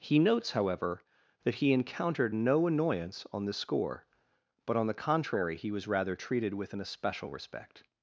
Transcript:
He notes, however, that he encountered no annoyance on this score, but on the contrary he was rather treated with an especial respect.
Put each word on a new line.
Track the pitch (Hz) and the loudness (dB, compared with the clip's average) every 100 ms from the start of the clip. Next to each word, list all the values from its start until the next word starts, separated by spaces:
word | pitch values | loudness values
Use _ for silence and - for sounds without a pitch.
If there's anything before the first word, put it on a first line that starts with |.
He | - 151 | 4 6
notes, | 180 226 - | 6 4 0
however, | 117 98 90 90 87 _ _ _ _ | 0 0 0 -2 -4 _ _ _ _
that | 123 | -2
he | 113 143 | 2 4
encountered | 127 127 - 175 156 117 | 4 2 -2 -2 2 0
no | 110 117 147 170 | 2 2 4 4
annoyance | 151 160 95 85 - - | 2 2 0 -4 -10 -8
on | 104 101 | -4 -4
this | 101 | -4
score, | - 139 85 65 _ _ _ _ _ _ | -2 -2 -2 -6 _ _ _ _ _ _
but | - 113 | -2 0
on | 110 | 0
the | |
contrary | 107 - 160 143 107 85 80 | -2 0 2 2 0 0 -2
he | 107 | -4
was | 104 101 | -4 0
rather | 98 95 | 0 0
treated | 90 - 123 110 | -4 -2 0 0
with | 101 95 | -4 -6
an | 101 | -8
especial | 95 - 101 - 71 | -10 -4 -4 -4 -8
respect. | 69 - - - - _ _ | -10 -10 -14 -14 -20 _ _